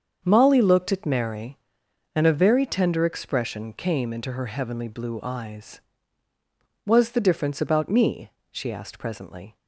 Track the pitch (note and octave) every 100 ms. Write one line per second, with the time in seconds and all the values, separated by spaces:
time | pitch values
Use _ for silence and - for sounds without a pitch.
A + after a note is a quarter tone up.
0 | _ _ F3 G#3+ C4+ C4+ G3+ F3+ F3+ F#3+
1 | D3+ C3 A2+ G#2+ A2+ - _ _ _ _
2 | _ D#3+ D#3+ D3 F#3+ B3+ C4+ - F3+ E3
3 | E3 - - C3 A#2 G#2+ A2 - F#3 D3+
4 | A#2+ A#2 B2+ B2 A#2+ A2+ A#2+ A#2+ A#2 G#2+
5 | A#2 A2+ B2 B2+ A2 G#2+ - - _ _
6 | _ _ _ _ _ _ _ _ - A#3
7 | A#3 B3 G3+ E3 C#3+ C#3+ D3+ D#3 D#3 A3
8 | F#3 - - _ _ - A#2+ G2+ G#2+ -
9 | A#2+ G#2+ G2 F2+ G#2 _